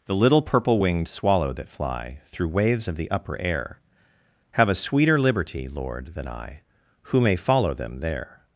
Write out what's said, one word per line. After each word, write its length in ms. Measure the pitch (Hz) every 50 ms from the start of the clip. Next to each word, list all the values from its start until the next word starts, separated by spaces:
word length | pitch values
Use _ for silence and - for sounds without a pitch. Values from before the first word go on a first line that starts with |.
| _
The 100 | - 95
little 260 | 98 110 131 147 151
purple 380 | 151 - - 123 117 127 117
winged 300 | 107 98 92 87 85 82
swallow 440 | - - - - 98 98 90 78 67 62
that 160 | 60 67 -
fly 500 | - - 76 67 64 60 58 62 65 73 _
Through 220 | _ - - 90
waves 400 | 82 80 98 107 113 120 113 110
of 80 | 92 82
the 140 | 80 80 -
upper 280 | 98 95 - - 73 -
air, 400 | - 90 82 71 58 - - _ _ _ _ _ _ _ _ _ _ _ _ _ _ _
Have 180 | - - 113 101
a 60 | 95
sweeter 440 | - - - 135 143 151 156 156 147
liberty, 480 | 131 131 117 101 82 - - 69 65
Lord, 480 | 67 69 71 65 65 60 62 65 76
than 140 | 82 76 65
I, 340 | 64 58 57 58 62 69 76 _ _ _ _ _ _ _ _
Who 180 | _ - - 131
may 160 | 123 107 95
follow 360 | 90 - - 131 135 107 78
them 280 | 67 62 62 57 62 65
there. 400 | 73 80 78 62 - - - _ _ _ _